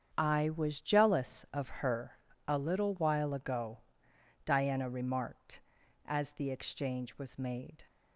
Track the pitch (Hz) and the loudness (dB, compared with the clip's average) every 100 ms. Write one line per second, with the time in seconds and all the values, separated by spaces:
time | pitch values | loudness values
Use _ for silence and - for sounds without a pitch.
0 | _ - 156 151 156 160 151 147 - 208 | _ -2 2 2 2 0 -2 -2 4 6
1 | 220 160 120 - - 143 135 - 135 117 | 8 4 0 -10 -8 -6 -6 -2 0 0
2 | 127 - _ _ - 143 143 185 202 190 | -4 -16 _ _ -2 0 0 0 0 0
3 | 156 151 147 139 - 123 113 117 - _ | 2 2 0 -2 -2 -2 -2 -10 -18 _
4 | _ _ - _ - 139 139 135 131 127 | _ _ -20 _ 2 2 4 0 -2 -2
5 | 127 131 123 - - - _ _ _ _ | 0 0 -2 -8 -18 -20 _ _ _ _
6 | - 147 143 - 139 131 - - 135 127 | -4 -2 -2 -4 -4 -4 -8 -4 -2 -2
7 | 123 - 135 - 127 123 139 156 - _ | -6 -8 -10 -4 -4 -4 -8 -16 -20 _
8 | _ | _